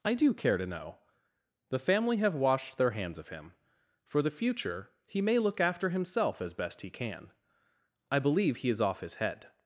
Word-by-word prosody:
"I 215 +1 +2
do 270 +2 +5
care - - +2
to 95 - -3
know. 90 -3 -9 0.7
The 130 - -1
Family 215 - +3
have 210 -4 +2
washed 135 -1 +1
their 125 -1 +4
hands 90 -7 -6
of 80 - -13
him. - - -13 0.5
For 150 - +1
the 155 +1 0
future 240 - -3 0.2
he 200 - -2
may 225 +4 +4
look 205 -3 0
after 175 +1 +2
himself 185 +4 -1
as 90 -1 -5
best - - -6
he - - -10
can. - - -8 0.8
I 140 - +3
believe 145 - +3
he 130 - -1
is 115 -1 0
off 95 -3 +1
his - - -9
head." - - -4
155 Hz, 200 wpm, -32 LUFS, 125-210 Hz, 0.8 s, do